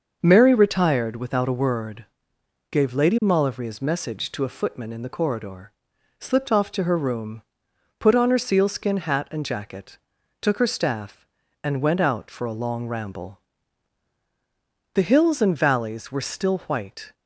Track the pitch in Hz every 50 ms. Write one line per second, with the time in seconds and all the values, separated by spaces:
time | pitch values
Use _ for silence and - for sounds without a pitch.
0 | _ _ _ _ - 170 180 208 247 262 254 214 208 202 - 185 180 165 143 127
1 | 117 113 110 113 123 120 139 127 127 135 127 123 135 131 123 117 110 110 107 113
2 | 113 _ _ _ _ _ _ _ _ _ _ _ _ _ - 151 139 123 123 135
3 | 147 170 214 233 220 202 180 160 143 135 113 120 123 113 107 - 135 147 170 170
4 | - 131 110 - - - - - 139 123 - - - - - - 113 110 113 113
5 | 120 127 - - 165 151 123 113 - 98 95 92 95 - _ _ _ _ _ _
6 | _ _ _ _ - - 254 262 262 - 226 208 202 - - - 180 175 175 170
7 | 143 131 120 113 110 107 110 110 _ _ _ _ _ _ _ _ _ _ _ _
8 | - 214 226 247 240 247 254 247 - - 196 190 196 202 - - - 202 196 190
9 | - 165 143 139 143 _ - 156 147 - 123 104 98 _ - 98 - - - _
10 | _ _ _ _ _ _ _ _ - 208 202 - 247 226 - - - 147 117 107
11 | 104 98 - _ _ _ _ _ _ _ _ _ - 147 143 131 135 151 165 185
12 | 180 143 123 101 - - - - 123 117 110 110 120 120 120 117 120 117 117 113
13 | 107 101 92 95 90 92 95 _ _ _ _ _ _ _ _ _ _ _ _ _
14 | _ _ _ _ _ _ _ _ _ _ _ _ _ _ _ _ _ _ _ 202
15 | 180 - 247 294 330 339 302 - 220 196 170 127 160 147 135 120 113 110 110 113
16 | - - 131 139 135 - - - - 190 190 180 - - 151 120 101 95 _ -
17 | - - _ _ _